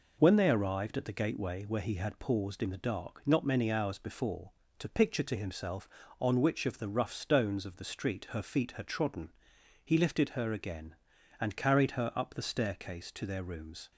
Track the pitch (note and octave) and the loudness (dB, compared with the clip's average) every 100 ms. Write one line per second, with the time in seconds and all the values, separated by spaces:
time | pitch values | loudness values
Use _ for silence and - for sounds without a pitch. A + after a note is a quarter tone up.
0 | _ _ D#3 G#3 F#3+ A2+ G2 G2 G#2+ C3+ | _ _ 8 8 6 4 2 0 -2 -4
1 | B2 G2+ G#2+ - F#2 F2+ G#2 A2 F#2+ F#2 | -6 -2 -2 0 -4 -4 -4 -4 -2 -2
2 | G#2 - - A2+ G2 - G#2 F#2 B2 G2 | -4 -4 0 0 0 -4 -4 -2 -4 -4
3 | F2 - - D#3+ C#3 C3 A2+ A2 G2+ F#2+ | -8 -6 2 2 4 2 2 2 0 -4
4 | - - A2+ E2+ F2 _ _ _ A2 - | -10 -4 -4 -4 -10 _ _ _ -6 2
5 | A3 - - G#2+ G2+ - F2+ F#2+ - - | 2 2 -4 -4 -4 -6 -6 -6 -10 -20
6 | - - B2+ B2 D3+ - C3+ - G#2 G#2+ | -20 -2 2 4 4 2 -4 -4 -4 -2
7 | A#2 - - C#3+ G#2+ G2 F#2+ - F#2 - | -2 -6 4 4 4 -2 -6 -10 -10 -4
8 | C3+ F#2 - A2+ - C#3+ A#2+ - G2 - | -2 -2 -6 -6 -2 -2 -2 -6 -8 -2
9 | D3+ - D#2+ _ _ _ _ _ - D#3+ | -2 -2 -10 _ _ _ _ _ 0 2
10 | E3+ - C#3+ C#3 A2+ G#2+ G2 D#2+ D#2+ - | 4 2 0 0 -2 -2 -4 -8 -10 -16
11 | _ _ _ - A2 - C3 C#3 C3+ - | _ _ _ -4 -4 0 4 4 4 0
12 | A#2+ - C3 - - - G#2+ F#2 - F2 | -2 -2 -4 -6 -4 -2 -2 -4 -8 -10
13 | - - G2 F#2+ F2+ E2 D#2+ E2+ - | -10 -8 -4 -4 -4 -8 -8 -12 -14